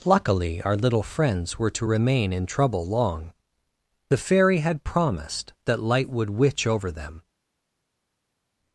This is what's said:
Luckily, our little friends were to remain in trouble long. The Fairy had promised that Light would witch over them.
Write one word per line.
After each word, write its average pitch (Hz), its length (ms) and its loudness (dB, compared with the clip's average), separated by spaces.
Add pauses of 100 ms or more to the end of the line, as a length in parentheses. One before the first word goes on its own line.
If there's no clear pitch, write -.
Luckily, 95 580 2
our 101 120 2
little 113 280 2
friends 101 560 -2
were 113 120 0
to - 140 -6
remain 110 480 2
in 92 140 -2
trouble 104 400 0
long. 90 480 -2 (720)
The 139 80 4
Fairy 185 440 2
had 156 220 -2
promised 110 720 -2 (140)
that 113 160 0
Light 123 260 0
would 117 220 -2
witch 135 360 0
over 104 240 0
them. 78 320 -12 (1500)